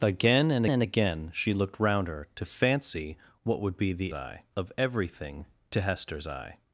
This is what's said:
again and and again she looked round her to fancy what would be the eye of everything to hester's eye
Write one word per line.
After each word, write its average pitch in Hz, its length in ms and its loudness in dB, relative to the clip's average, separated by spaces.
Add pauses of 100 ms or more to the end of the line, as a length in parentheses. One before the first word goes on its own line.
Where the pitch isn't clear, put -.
again 117 460 6
and 123 180 2
and 131 140 4
again 95 540 0
she - 180 0
looked 98 260 0
round 101 280 2
her 76 200 -8 (100)
to - 100 -6
fancy 123 720 -2 (240)
what - 180 -2
would 98 160 -2
be 95 160 0
the 87 220 -4
eye 67 320 -10 (120)
of 92 200 -6
everything 87 680 -4 (240)
to 104 120 0
hester's 82 440 -4
eye 67 320 -10 (160)